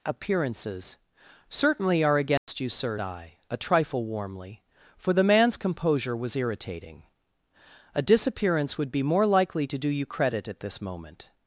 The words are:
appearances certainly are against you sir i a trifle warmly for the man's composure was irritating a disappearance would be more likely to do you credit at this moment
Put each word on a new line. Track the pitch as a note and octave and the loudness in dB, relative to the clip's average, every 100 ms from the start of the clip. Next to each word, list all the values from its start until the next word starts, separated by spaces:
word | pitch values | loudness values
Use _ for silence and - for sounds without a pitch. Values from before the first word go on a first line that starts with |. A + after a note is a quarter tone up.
appearances | - - - F#3+ C#3 A2+ A2 F#2 - - _ _ - - _ | -6 -6 -2 0 0 -4 -8 -8 -12 -20 _ _ -20 -20 _
certainly | - - D4+ F#3+ E3+ | 0 2 2 2 4
are | D3+ D3 | 4 4
against | C#3 C#3 - - | 2 0 0 -6
you | B2+ | -6
sir | - B2 G#2+ | -4 -4 -4
i | F#2+ F2 E2 _ _ | -4 -6 -14 _ _
a | - | -8
trifle | - E3+ D#3 C3 | 2 2 2 -4
warmly | A2+ G#2+ G2 F#2+ F#2 A2 _ _ _ _ | -4 -4 -6 -10 -14 -18 _ _ _ _
for | - | 0
the | F3+ | 4
man's | G3 G#3+ A#3 - | 6 6 4 2
composure | F#3+ E3+ E3+ C#3+ B2+ | -4 0 0 0 0
was | A#2 A#2+ C3+ | -4 -4 -2
irritating | B2 G#2 - E2+ E2 D2+ _ _ _ _ _ _ - - _ | -2 -4 -8 -10 -12 -20 _ _ _ _ _ _ -20 -20 _
a | - | -4
disappearance | C#3+ A3 C4 - G3 D#3+ C#3+ - | 4 4 4 0 0 2 0 -2
would | C#3+ | -2
be | C#3 | -2
more | C#3 F3 | 2 2
likely | G#3+ F#3+ F#3 E3 C#3+ | 4 4 2 -2 -4
to | C3+ | -2
do | D3 | -2
you | C#3+ | -2
credit | C#3 - C3+ A#2 G#2+ | -6 -2 0 0 -6
at | G2 | -8
this | G2+ - | -8 -6
moment | G2 F2+ D#2 D#2+ - _ | -8 -8 -12 -18 -20 _